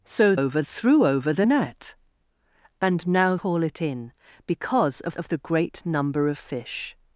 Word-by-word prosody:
So 205 -3 +4
over 135 0 0
threw 250 - +3
over 135 +3 +1
the 195 +5 +2
net, 280 +6 0 0.8
and 180 -2 0
now 185 0 +4
haul 175 -2 -1
it 160 +1 -4
in 125 -6 -5 0.3
because 175 - 0
of 170 - -7
of 170 - -8
the 165 - -2
great 165 +4 -2
number 145 -2 0
of 145 0 -3
fish. 125 -5 -8
165 Hz, 160 wpm, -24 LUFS, 145-185 Hz, 0.8 s, So